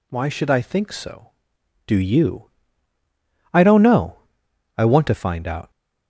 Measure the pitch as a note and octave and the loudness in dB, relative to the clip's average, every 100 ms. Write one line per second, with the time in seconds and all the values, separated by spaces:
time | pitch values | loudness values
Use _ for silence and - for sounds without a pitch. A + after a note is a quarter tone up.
0 | _ B2 C#3+ - C#3+ B2+ - F#3 G#3 - | _ -6 -6 -6 -2 -2 -2 -6 -6 -12
1 | - - _ _ _ _ _ _ - G2+ | -16 -18 _ _ _ _ _ _ -4 -2
2 | F#2+ C3 C3 A2 _ _ _ _ _ _ | 0 0 -2 -4 _ _ _ _ _ _
3 | _ _ _ _ _ F3 F#3 G#3+ A3+ F#3+ | _ _ _ _ _ 2 4 6 6 4
4 | D#2+ - _ _ _ _ _ - A2+ C#3+ | 0 -14 _ _ _ _ _ -2 2 2
5 | D3 A2 F#2+ E2+ E2+ D#2+ - _ _ _ | 0 -4 -4 -6 -8 -12 -14 _ _ _